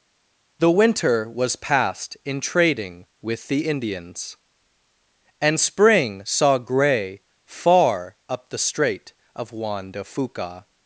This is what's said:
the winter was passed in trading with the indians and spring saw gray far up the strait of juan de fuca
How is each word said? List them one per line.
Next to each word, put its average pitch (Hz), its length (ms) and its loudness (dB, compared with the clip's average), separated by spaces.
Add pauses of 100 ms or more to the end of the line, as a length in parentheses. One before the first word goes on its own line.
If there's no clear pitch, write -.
(600)
the 170 100 6
winter 170 580 2
was 117 280 -2
passed - 680 -2
in 139 140 -4
trading 110 680 -2 (140)
with 113 280 -6
the 147 180 0
indians 98 720 -6 (1040)
and 151 180 2
spring 151 680 2
saw 139 340 2
gray 123 640 0 (220)
far 120 720 2 (140)
up - 220 -8
the 120 80 -8
strait - 560 -2 (200)
of 120 160 -8
juan 104 400 -6
de 98 160 -10
fuca 95 600 -8 (200)